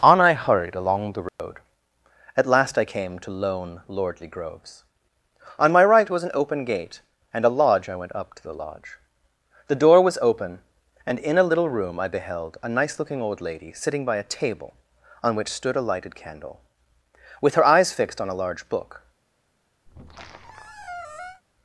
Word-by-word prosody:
On 180 - +10
I 175 -1 +8
hurried 90 - 0
along 95 +3 -2
the - - -8
road; - - -12 0.8
at - - +2
last 135 +1 +3
I - - +2
came 90 -4 -8
to 90 - -15
lone, 95 -3 -6
lordly 90 -4 -6
groves. 80 - -14 0.8
On 150 +1 +5
my 180 +2 +8
right 215 0 +6
was 175 -1 -3
an 180 - -5
open 145 -1 -3
gate 125 - -6 0.3
and 115 +1 -2
a 120 +1 +4
lodge. 150 +1 +3
I 95 - -9
went 90 0 -12
up - - -9
to - - -24
the - - -13
lodge. - - -14 0.7
The 145 -2 -2
door 165 +4 +9
was 185 -1 +1
open, 90 -6 -1 0.4
and 125 0 -3
in 150 +3 -2
a 185 - +8
little 170 -1 +1
room 90 - -5
I 95 - -2
beheld 85 -3 -9
a 120 - -7
nice 145 +5 -1
looking 145 -4 -6
old 105 -4 -6
lady 80 0 -11
sitting 145 -2 -4
by 120 -5 -2
a 100 0 -8
table, - - -6 0.5
on 120 -1 +1
which 105 -1 -4
stood 130 -1 -4
a 135 - 0
lighted 95 -7 -6
candle, - - -17 0.8
with - - +2
her - - +5
eyes - - +7
fixed - - -4
on - - -5
a 95 0 -6
large 90 -1 -7
book. - - -8
115 Hz, 175 wpm, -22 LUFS, 95-150 Hz, 0.8 s, On